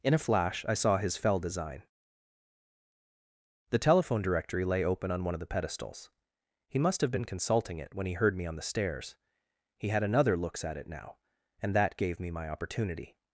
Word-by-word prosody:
In 135 - +5
a - - +8
flash 105 - +1
I 110 - +3
saw 110 -2 +4
his 95 -3 -1
fell 100 -3 +2
design. 85 -2 -6 1.9
The 115 - +3
telephone 155 - +5
directory 90 -1 0
lay 95 0 +1
open 95 0 -1
on 90 0 -2
one 90 -1 -1
of 85 - -5
the 90 - -8
pedestals. - - -6 0.6
He 135 - -1
must 180 +5 +3
have 145 -4 +3
been 125 -2 -1
consulting 95 -1 0
it 75 - -11
when 95 -1 -4
he 90 - -3
heard 105 +1 +3
me 90 -1 -5
on 80 -1 -6
the 75 - -10
stairs; - - -3 0.6
he 105 - -3
had 105 0 +2
another 110 -2 +4
looks 85 0 -5
at 80 -2 -5
it 75 - -11
now; 75 -6 -12 0.4
and 100 0 -2
that 105 -1 +4
gave 90 -4 -2
me 90 -1 -6
my 80 -1 -7
opportunity. 85 +3 -5
95 Hz, 200 wpm, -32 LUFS, 85-110 Hz, 1.9 s, a